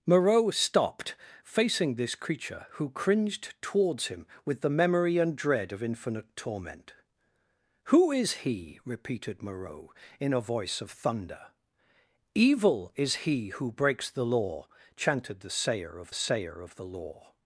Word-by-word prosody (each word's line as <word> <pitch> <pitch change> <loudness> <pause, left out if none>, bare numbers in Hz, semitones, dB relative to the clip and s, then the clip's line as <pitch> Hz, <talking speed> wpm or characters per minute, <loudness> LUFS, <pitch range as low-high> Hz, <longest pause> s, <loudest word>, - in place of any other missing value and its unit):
Moreau 200 +5 +6
stopped, - - +2 0.3
facing 195 - +2
this 120 -1 -2
creature, 165 -3 -6
who 150 -3 -4
cringed 205 +7 0
towards 185 - +1
him 85 -3 -11 0.2
with 145 - -3
the 150 - +2
memory 175 +2 +4
and 165 -2 +2
dread 145 -7 0
of 115 - -8
infinite 115 -2 -6
torment. 100 -9 -9 1.0
"Who 340 +3 +9
is 250 - 0
he?" 90 - -5
repeated 115 -4 -8
Moreau, 95 -2 -11 0.3
in 140 0 -1
a 125 -4 0
voice 115 -6 -2
of - - -11
thunder. 100 -7 -5 0.9
"Evil 235 -3 +5
is 140 +3 0
he 120 -10 0
who 125 +1 -5
breaks 140 +2 +1
the 130 - -3
Law," 120 -1 -1 0.3
chanted - - -1
the - - -14
Sayer - - -2
of - - -15
Sayer - - -2
of 90 -1 -16
the 95 - -11
Law. 90 -1 -13
135 Hz, 145 wpm, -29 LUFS, 110-175 Hz, 1.0 s, Who